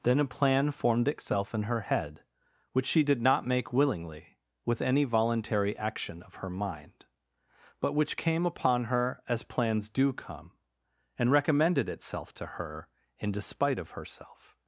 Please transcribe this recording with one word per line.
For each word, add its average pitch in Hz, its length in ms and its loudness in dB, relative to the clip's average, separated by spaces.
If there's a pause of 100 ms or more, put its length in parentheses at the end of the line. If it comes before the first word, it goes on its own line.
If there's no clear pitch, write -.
Then 127 160 4
a 147 60 2
plan 139 460 2
formed 120 360 2
itself 104 460 -2
in 107 100 -2
her 113 180 -2
head, 82 420 -4 (480)
which 131 160 0
she 156 160 2
did 139 180 2
not 131 260 2
make 127 260 0
willingly, 85 640 -2 (280)
with 117 160 0
any 139 220 2
voluntary 113 760 2
action 95 460 -6
of - 120 -20
her 95 140 -8
mind, 90 560 -8 (760)
but 143 120 0
which 147 240 0
came 165 280 0
upon 123 400 2
her 123 420 0
as 117 160 0
plans 110 460 0
do 135 240 2
come, 82 400 -12 (640)
and 123 140 2
recommended 147 580 4
itself 82 460 -8
to 87 100 -8
her 78 440 -8 (280)
in 104 140 -2
despite 110 480 -2
of 82 120 -10
herself. - 640 -14 (120)